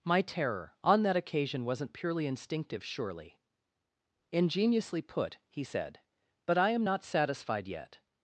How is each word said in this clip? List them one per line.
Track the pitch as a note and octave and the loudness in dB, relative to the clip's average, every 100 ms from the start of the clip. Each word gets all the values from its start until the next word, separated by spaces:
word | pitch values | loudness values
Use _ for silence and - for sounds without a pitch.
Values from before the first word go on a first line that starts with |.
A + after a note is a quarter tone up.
My | E3+ F3+ | 4 2
terror, | G3 F3 C3+ G2 - _ | 2 -2 -2 -2 -8 _
on | D#3 G#3+ | 4 4
that | G#3+ | 4
occasion, | F3+ - D#3 C#3 C#3 | 2 0 -2 0 -2
wasn't | A#2+ B2+ C#3 | -2 -4 -6
purely | - E3+ E3 | -4 -4 -2
instinctive | D3 C3 - D#3 D#3 G#2 | -2 -4 -4 -6 -4 -8
surely?" | - - G#2+ E2+ D#2 _ _ _ _ _ _ _ _ _ _ | -8 -6 -6 -6 -12 _ _ _ _ _ _ _ _ _ _
"Ingeniously | E3+ F3 F3+ A3+ A3+ - E3+ | 2 2 4 2 2 0 -6
put," | - - F2 - _ | -4 -4 -4 -6 _
he | - | -8
said. | C3 G2 D#2 - _ _ _ _ | -4 -4 -4 -12 _ _ _ _
"But | - F3 | 0 2
I | G3 | 4
am | A#3 | 2
not | G#3 F#3+ | 0 -2
satisfied | - E3 D3 C#3 - G#2+ G2 | 0 2 2 -2 -4 -4 -4
yet." | E2 C#2 - _ _ | -10 -10 -20 _ _